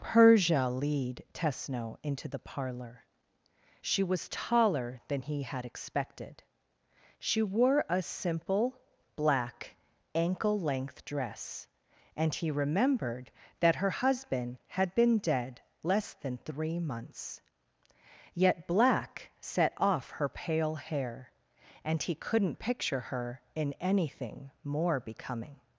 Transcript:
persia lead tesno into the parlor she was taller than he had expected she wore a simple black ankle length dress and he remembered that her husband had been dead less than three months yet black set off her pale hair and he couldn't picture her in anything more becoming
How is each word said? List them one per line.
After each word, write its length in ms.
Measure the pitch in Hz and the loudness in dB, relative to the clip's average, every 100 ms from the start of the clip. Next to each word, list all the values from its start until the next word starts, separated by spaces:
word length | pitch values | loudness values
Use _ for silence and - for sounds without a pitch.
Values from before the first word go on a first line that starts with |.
persia 680 | - 226 226 226 170 147 127 | 2 8 10 8 6 2 2
lead 540 | 127 147 147 127 127 - | 0 0 0 -2 -6 -14
tesno 600 | - 160 - - 127 113 - | -2 -2 -2 -6 -6 -6 -6
into 240 | 147 139 131 | -6 -4 -6
the 120 | 127 | -10
parlor 640 | - - 131 123 120 120 _ _ _ _ _ _ _ _ | -8 -6 -4 -6 -10 -16 _ _ _ _ _ _ _ _
she 200 | - - | -4 -2
was 260 | 185 185 - | 0 0 -2
taller 720 | - - 240 220 147 120 127 - | -10 0 4 4 2 -4 -8 -4
than 120 | 139 | -4
he 220 | 131 147 | -2 -4
had 240 | 135 131 120 | -4 -6 -6
expected 760 | - - 147 - - - 147 _ _ _ _ _ _ - _ | -10 -4 -4 -4 -8 -14 -14 _ _ _ _ _ _ -20 _
she 240 | - 220 | -4 0
wore 420 | 214 202 247 285 - | 0 4 4 4 2
a 120 | 185 | 0
simple 760 | - - 175 165 - 196 247 - _ _ _ | -2 -4 -2 -2 0 0 0 -2 _ _ _
black 600 | - 151 131 120 - - - _ _ _ | 0 2 2 0 -8 -16 -16 _ _ _
ankle 440 | 165 170 185 208 208 | 0 0 2 0 0
length 460 | 160 135 135 - | 0 0 -4 -10
dress 640 | - 147 120 - - - - _ _ _ _ | -6 -4 -4 -6 -12 -14 -16 _ _ _ _
and 200 | - 160 | -2 -2
he 160 | - 165 | 0 -2
remembered 800 | 147 143 170 269 262 123 123 127 - - _ | 0 0 2 2 2 -2 -4 -10 -20 -20 _
that 160 | 170 - | 2 2
her 140 | 190 | -2
husband 680 | - 254 254 - 127 123 123 _ | 0 0 0 -2 -2 -2 -8 _
had 240 | - 185 | -2 0
been 240 | 233 240 226 | 4 4 4
dead 440 | 180 131 123 123 _ _ | 2 0 -2 -10 _ _
less 320 | 160 202 - | 0 0 -2
than 240 | - 135 123 | -8 -6 -6
three 420 | - 139 156 170 | -6 -4 -2 -2
months 600 | 165 117 - - - - _ _ _ _ _ _ - - - | -2 -4 -8 -14 -14 -14 _ _ _ _ _ _ -20 -20 -12
yet 320 | - 185 175 - | 2 2 2 0
black 640 | 180 254 160 123 - - _ | 4 4 4 -2 -14 -18 _
set 320 | - - 160 - | -6 2 2 4
off 320 | 196 156 - | 0 0 -4
her 180 | - 143 | -4 -4
pale 460 | - - 160 156 | -2 -2 0 0
hair 560 | 156 - 151 123 120 127 _ _ _ - - | -4 -4 -2 -2 -6 -14 _ _ _ -20 -10
and 200 | 156 160 | -4 -2
he 120 | - | -2
couldn't 440 | 156 - 220 190 - | -4 0 2 2 -2
picture 420 | - 247 - 131 | -4 -4 -2 -4
her 400 | - 127 120 123 _ | -2 -4 -4 -8 _
in 180 | 156 147 - | -4 -2 -2
anything 680 | 180 196 156 - 117 120 135 _ | 0 2 0 -4 -8 -8 -14 _
more 360 | 143 147 175 139 | -4 -2 0 0
becoming 640 | 117 110 - 120 113 143 _ | -4 -10 -6 -6 -8 -14 _